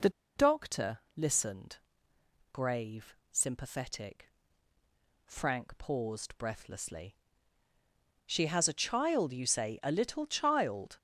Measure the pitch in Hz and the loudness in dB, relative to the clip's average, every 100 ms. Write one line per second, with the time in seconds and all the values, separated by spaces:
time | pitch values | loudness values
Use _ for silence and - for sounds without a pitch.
0 | 196 - _ - 285 311 - - 104 110 | 4 2 _ 6 6 6 -2 -2 -2 -4
1 | _ - 156 - 110 95 - - _ _ | _ -2 2 2 0 -8 -14 -18 _ _
2 | _ _ _ _ _ - 127 120 110 110 | _ _ _ _ _ -2 0 0 -4 -10
3 | - - _ - 135 127 131 139 123 - | -14 -20 _ 0 0 -2 -6 -6 -6 -8
4 | 104 - - _ _ _ _ _ _ _ | -10 -12 -20 _ _ _ _ _ _ _
5 | _ _ _ - 151 127 - - - 135 | _ _ _ -2 0 0 -4 -12 -2 -2
6 | 113 110 - - 113 107 - 98 - 82 | 0 -4 -10 -6 -6 -6 -12 -10 -8 -10
7 | 90 _ _ _ _ _ _ _ _ _ | -12 _ _ _ _ _ _ _ _ _
8 | _ _ - - 156 175 165 - - 240 | _ _ -6 0 2 4 2 0 -2 0
9 | 311 311 156 127 127 - 110 113 139 170 | 2 2 0 -2 0 0 0 -2 -2 0
10 | 240 - - - 294 302 156 101 - - | 0 -4 -4 0 2 4 2 -2 -10 -14